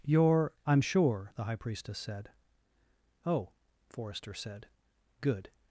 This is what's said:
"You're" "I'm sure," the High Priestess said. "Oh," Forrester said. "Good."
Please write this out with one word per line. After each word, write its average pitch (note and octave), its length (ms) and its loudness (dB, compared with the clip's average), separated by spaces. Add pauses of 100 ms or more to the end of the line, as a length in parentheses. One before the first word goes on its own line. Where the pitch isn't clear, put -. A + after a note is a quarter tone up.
"You're" D#3+ 500 4 (120)
"I'm C#3+ 160 6
sure," A#2 540 2
the A#2 80 -8
High A2+ 120 -4
Priestess G#2+ 440 -8
said. G#2 300 -10 (960)
"Oh," C#3+ 260 -2 (360)
Forrester G#2 460 -10
said. G#2 340 -12 (540)
"Good." A2 300 -2 (200)